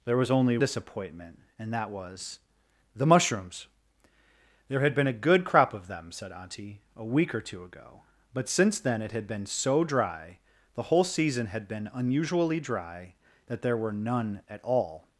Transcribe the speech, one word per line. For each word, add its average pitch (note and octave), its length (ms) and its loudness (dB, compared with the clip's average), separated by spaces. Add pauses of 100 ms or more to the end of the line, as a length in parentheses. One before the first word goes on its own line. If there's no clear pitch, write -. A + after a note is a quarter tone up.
There A#2+ 120 2
was B2+ 140 2
only B2+ 260 4
disappointment F2+ 800 -4 (200)
and A2+ 160 -8
that A2 160 -4
was F#2+ 480 -12 (580)
the A2 100 0
mushrooms! B2 600 4 (1000)
There C3+ 120 0
had C#3 140 4
been C#3 140 4
a B2+ 60 0
good E3 300 4
crop D3 300 6
of F2+ 140 -12
them, E2+ 240 -10
said F#2+ 200 -12
Auntie, G2+ 480 -14 (160)
a A2+ 80 -12
week C#3 300 2
or A2+ 60 -2
two F#2 240 -12
ago, C2 400 -20 (300)
but B2+ 140 -4
since G3+ 320 4
then A#2 200 0
it G#2+ 120 -6
had A2 160 -6
been G2+ 180 -6
so C#3+ 380 0
dry F#2 540 -2 (380)
the A#2 80 -6
whole F3 200 4
season D3 420 0
had G#2 240 -8
been G#2+ 240 -8
unusually D#3+ 680 0
dry F2+ 540 -8 (340)
that A#2+ 140 -6
there A#2+ 160 0
were A2 160 -2
none G#2+ 560 -2
at G#2 120 -12
all. G#2 460 -2 (120)